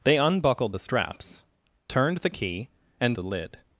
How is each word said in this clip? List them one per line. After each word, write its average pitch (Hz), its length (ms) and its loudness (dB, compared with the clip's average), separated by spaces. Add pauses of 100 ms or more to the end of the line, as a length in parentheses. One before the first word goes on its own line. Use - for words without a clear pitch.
They 147 140 6
unbuckled 143 560 2
the 98 80 -6
straps, - 640 -4 (460)
turned 151 300 2
the - 100 -2
key, 95 400 -6 (320)
and 120 160 2
the 95 80 -4
lid. 92 360 -6 (220)